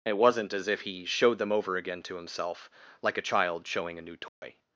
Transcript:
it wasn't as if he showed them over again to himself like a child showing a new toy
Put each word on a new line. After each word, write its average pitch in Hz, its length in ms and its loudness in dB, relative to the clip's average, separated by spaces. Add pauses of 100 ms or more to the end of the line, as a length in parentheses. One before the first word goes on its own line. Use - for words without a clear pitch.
it 107 120 0
wasn't 113 360 4
as 98 140 -2
if 104 140 0
he 90 240 -8
showed 120 320 4
them 104 140 0
over 98 260 0
again 90 260 -6
to 95 120 -10
himself 85 540 -8 (320)
like 107 160 0
a 101 40 -2
child 90 460 2
showing 85 320 -4
a - 20 -12
new 82 160 -14
toy - 380 -16 (200)